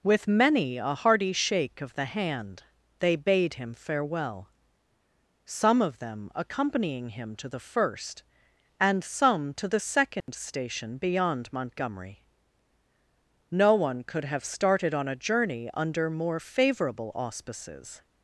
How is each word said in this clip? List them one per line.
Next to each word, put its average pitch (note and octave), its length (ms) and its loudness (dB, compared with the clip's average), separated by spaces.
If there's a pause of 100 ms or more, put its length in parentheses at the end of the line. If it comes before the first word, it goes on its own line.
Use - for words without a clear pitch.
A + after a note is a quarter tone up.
With G#3 240 4
many G#3 520 4
a C3+ 160 0
hearty G3 400 4
shake - 480 0
of C3+ 120 -8
the C#3 120 -2
hand B2+ 580 -4 (360)
they F3 160 4
bade F3+ 380 2
him A#2 200 -8
farewell, D3 720 -4 (960)
some A3+ 380 4
of D#3 160 -2
them G#2+ 360 -10
accompanying D#3+ 760 -2
him A2 260 -10
to B2+ 140 -12
the B2 100 -10
first, - 640 -4 (560)
and F#3+ 240 4
some F3 500 2
to - 140 -6
the G#3 120 0
second - 540 -2
station B2 600 -8
beyond F3 560 -2
Montgomery. A2+ 720 -8 (1300)
No G3+ 220 8
one C3+ 300 2
could D#3 200 -4
have C#3 200 -4
started F#3+ 500 2
on C#3 140 -2
a C3+ 80 -4
journey D#3+ 580 -2
under D#3+ 360 -2
more D#3+ 300 -2
favorable D#3 760 0
auspices. G#2+ 840 -10 (240)